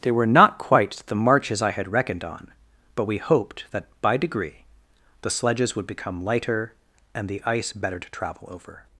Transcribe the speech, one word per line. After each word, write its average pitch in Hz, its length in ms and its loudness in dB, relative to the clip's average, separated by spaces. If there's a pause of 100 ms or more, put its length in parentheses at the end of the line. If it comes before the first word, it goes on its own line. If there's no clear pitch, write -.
They 127 100 2
were 117 140 4
not 147 320 6
quite - 500 2
the 110 80 -4
marches 117 460 2
I 107 100 2
had 92 200 -6
reckoned 95 320 -2
on, 80 240 -12 (480)
but 110 100 0
we 104 120 -2
hoped - 540 0
that 101 140 -6 (160)
by 113 160 4
degree 107 480 -4 (560)
the 107 80 -4
sledges 120 460 0
would 98 120 -6
become 95 360 -8
lighter 113 500 -2 (400)
and 104 160 -6
the 98 160 -6
ice 117 280 -2
better 95 260 -6
to - 100 -14
travel - 420 -8
over. 82 340 -18 (160)